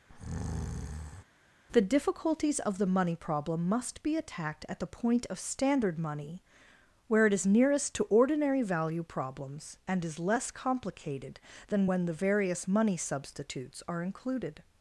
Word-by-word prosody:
The 235 Hz, -, +8 dB
difficulties 305 Hz, -, +1 dB
of 210 Hz, -1 st, -3 dB
the 205 Hz, -, +2 dB
money 185 Hz, -2 st, +2 dB
problem 165 Hz, +2 st, -2 dB
must 235 Hz, +3 st, -1 dB
be 310 Hz, +1 st, 0 dB
attacked 155 Hz, -, -6 dB
at 185 Hz, -, -8 dB
the 185 Hz, -, -3 dB
point 235 Hz, +6 st, 0 dB
of 190 Hz, -, -8 dB
standard 265 Hz, -, +1 dB
money 155 Hz, +2 st, -6 dB, 0.7 s
where 220 Hz, -1 st, +7 dB
it 210 Hz, -, +5 dB
is 195 Hz, -1 st, +1 dB
nearest 265 Hz, +8 st, +5 dB
to 215 Hz, -, +2 dB
ordinary 270 Hz, +5 st, +4 dB
value 165 Hz, -5 st, -1 dB
problems 140 Hz, 0 st, -8 dB
and 185 Hz, -1 st, -1 dB
is 165 Hz, -2 st, -6 dB
less 210 Hz, +9 st, +1 dB
complicated 175 Hz, -, -5 dB, 0.3 s
than 205 Hz, -2 st, +2 dB
when 185 Hz, -1 st, +2 dB
the 170 Hz, -, -1 dB
various 195 Hz, +1 st, +1 dB
money 210 Hz, -2 st, +3 dB
substitutes 140 Hz, -3 st, -7 dB
are 170 Hz, 0 st, -3 dB
included. 185 Hz, -3 st, -5 dB
190 Hz, 140 wpm, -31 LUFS, 165-240 Hz, 0.7 s, The